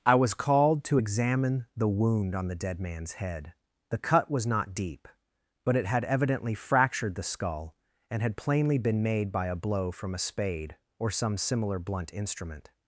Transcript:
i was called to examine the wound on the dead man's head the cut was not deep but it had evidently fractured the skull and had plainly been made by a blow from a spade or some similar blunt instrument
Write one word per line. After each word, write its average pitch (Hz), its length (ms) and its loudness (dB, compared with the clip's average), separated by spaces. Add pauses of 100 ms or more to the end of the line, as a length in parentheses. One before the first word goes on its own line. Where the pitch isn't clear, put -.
i 123 120 8
was 127 180 4
called 143 520 4
to 143 120 2
examine 123 720 2 (100)
the 110 120 2
wound 104 440 2
on 92 140 -2
the 90 80 -4
dead 90 240 -4
man's 85 360 -6
head 85 400 -8 (360)
the 113 80 -2
cut - 320 2
was 120 160 0
not 107 260 0
deep 90 360 -6 (560)
but 127 100 2
it 110 120 2
had 120 180 0
evidently 131 500 0
fractured 127 600 2
the 92 80 -6
skull 80 500 -6 (340)
and 110 140 -2
had 113 140 -2
plainly 147 420 2
been 110 240 2
made 107 300 0
by 92 140 -2
a 90 100 -2
blow 95 340 -2
from 92 240 -6
a 90 40 -6
spade 82 580 -4 (240)
or 113 100 -2
some 104 260 -2
similar 101 440 -2
blunt 90 340 -6
instrument 85 560 -8 (160)